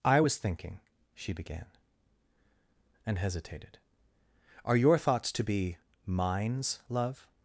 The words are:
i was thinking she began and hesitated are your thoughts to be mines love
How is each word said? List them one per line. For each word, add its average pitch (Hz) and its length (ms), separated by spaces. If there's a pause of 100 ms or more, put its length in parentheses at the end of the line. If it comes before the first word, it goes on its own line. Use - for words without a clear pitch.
i 139 180
was 156 180
thinking 90 440 (340)
she - 180
began - 340 (1400)
and 104 140
hesitated 87 600 (880)
are 120 120
your 147 220
thoughts 127 340
to - 120
be 98 340 (280)
mines 98 840
love 123 380 (160)